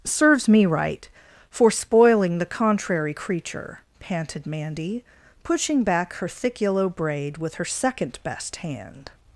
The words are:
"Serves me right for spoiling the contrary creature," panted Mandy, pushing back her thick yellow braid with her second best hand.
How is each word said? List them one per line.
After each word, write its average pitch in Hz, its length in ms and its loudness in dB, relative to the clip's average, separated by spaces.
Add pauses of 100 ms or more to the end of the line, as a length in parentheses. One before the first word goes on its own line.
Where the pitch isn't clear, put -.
"Serves 302 440 4
me 214 180 6
right 156 420 -2 (420)
for 226 200 4
spoiling 220 680 4
the 170 80 -2
contrary 185 680 -2
creature," - 720 -8 (160)
panted 160 480 -8
Mandy, 156 560 -6 (400)
pushing 302 400 0
back 180 320 0
her 175 140 -6
thick - 320 -4
yellow 190 280 2
braid 147 480 -4
with 160 180 -6
her 175 100 -6
second - 580 -4
best - 340 -10
hand. 117 540 -12 (240)